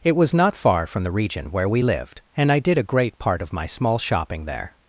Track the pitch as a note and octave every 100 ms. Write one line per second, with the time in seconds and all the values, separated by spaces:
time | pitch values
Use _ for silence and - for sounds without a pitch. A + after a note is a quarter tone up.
0 | E3+ E3 D#3+ E3+ F#3+ - A#2 F2 E2+ G#2
1 | F2+ G2 G#2 - D2+ F#2+ F#2+ A#2 B2 D#2
2 | B1+ - _ - C#3+ D3 D#3 E3+ A2 C3
3 | B2 _ A2 F2 F2+ F2+ D#2+ - A#2+ A#2
4 | - F#2 D#2+ D#2+ D#2 B1+ G2 _